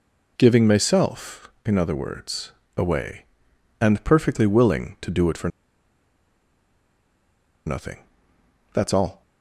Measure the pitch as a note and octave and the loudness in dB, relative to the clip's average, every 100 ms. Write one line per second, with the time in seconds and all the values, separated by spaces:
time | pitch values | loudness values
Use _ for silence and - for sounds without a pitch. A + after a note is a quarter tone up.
0 | _ _ _ - B2 A#2+ A2 G#2 - F#3+ | _ _ _ 2 4 6 4 2 2 0
1 | D3 - - - - _ - G2 E2+ C#2+ | 0 -6 -18 -20 -20 _ -4 -2 -2 -4
2 | - - - - - _ _ - F2+ D2+ | -8 -12 -12 -12 -12 _ _ -6 -2 -2
3 | A1 - _ _ _ _ _ _ A2 G#2 | -4 -14 _ _ _ _ _ _ 0 0
4 | - D#3 - - G#2 G#2+ A#2+ C2+ B1 - | 2 2 2 0 2 4 2 0 -6 -12
5 | - E2+ E2+ D#2 F2 _ _ _ _ _ | -6 0 0 -2 -8 _ _ _ _ _
6 | _ _ _ _ _ _ _ _ _ _ | _ _ _ _ _ _ _ _ _ _
7 | _ _ _ _ _ _ D#2 C2 - - | _ _ _ _ _ _ -10 -8 -10 -16
8 | _ _ _ _ _ _ _ - G2+ F#2+ | _ _ _ _ _ _ _ -6 0 0
9 | F#2+ - _ _ | -2 -8 _ _